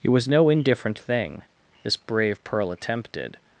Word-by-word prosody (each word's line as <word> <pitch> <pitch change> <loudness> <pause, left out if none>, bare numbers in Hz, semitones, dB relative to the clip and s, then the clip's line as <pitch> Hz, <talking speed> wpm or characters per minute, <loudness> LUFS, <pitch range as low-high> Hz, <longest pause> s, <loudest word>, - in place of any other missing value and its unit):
It - - +1
was 125 0 +4
no 155 +3 +6
indifferent 130 -8 +2
thing 120 -3 -4 0.4
this - - +1
brave 110 -2 -2
pearl 105 -4 -3
attempted. 115 +6 -7
115 Hz, 150 wpm, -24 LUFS, 110-130 Hz, 0.4 s, no